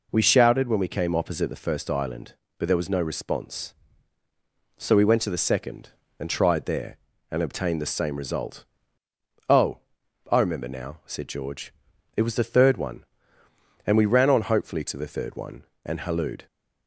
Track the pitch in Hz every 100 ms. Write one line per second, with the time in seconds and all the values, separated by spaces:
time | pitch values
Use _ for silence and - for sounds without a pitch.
0 | _ 110 110 127 120 123 127 107 92 -
1 | 87 85 - 80 76 - - 73 - 71
2 | 67 60 52 _ _ _ 85 87 90 92
3 | 82 - - 69 - - - _ _ _
4 | _ _ _ _ _ _ _ _ - 104
5 | 104 113 - 87 - 101 - 53 - _
6 | _ _ 82 - 92 80 - 78 55 -
7 | _ _ _ 82 80 - 90 82 73 -
8 | 78 71 69 80 58 - _ _ _ _
9 | _ _ _ _ - 135 90 - _ _
10 | _ _ - 123 98 78 62 64 65 78
11 | - - 69 69 67 71 - _ _ _
12 | _ - 113 117 117 127 135 107 69 55
13 | _ _ _ _ _ _ _ _ - 107
14 | 107 123 135 131 104 110 - 85 73 69
15 | 73 67 58 - 50 53 _ _ - 80
16 | 87 85 73 57 - _ _ _